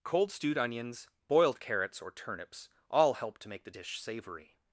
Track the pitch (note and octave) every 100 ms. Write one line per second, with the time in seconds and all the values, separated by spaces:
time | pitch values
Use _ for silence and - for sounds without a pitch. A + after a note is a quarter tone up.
0 | - E3+ G3+ - D3 D3 A#2+ A#2 A#2+ A#2+
1 | - _ _ D3+ D#3+ B2 - G#2 G2 -
2 | F#2 - - F#2 F2 - - _ _ C#3+
3 | D#3 A#2+ A2 - A2 G2+ - F#2+ F2 -
4 | - A2+ G2+ E2 D#2 _ _